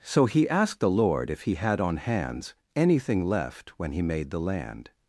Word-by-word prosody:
So 140 Hz, -4 st, +4 dB
he 155 Hz, +5 st, +3 dB
asked 210 Hz, +6 st, +1 dB
the -, -, +3 dB
Lord 60 Hz, -9 st, +2 dB
if -, -, -6 dB
he -, -, -1 dB
had 105 Hz, -2 st, 0 dB
on 85 Hz, -4 st, 0 dB
hands 80 Hz, -, -4 dB, 0.2 s
Anything 140 Hz, -, +3 dB
left 90 Hz, -, -3 dB
when 80 Hz, -4 st, -5 dB
he 90 Hz, +4 st, -3 dB
made 80 Hz, -4 st, -3 dB
the 85 Hz, -, -4 dB
land. 90 Hz, -4 st, -6 dB
95 Hz, 200 wpm, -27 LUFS, 80-130 Hz, 0.2 s, So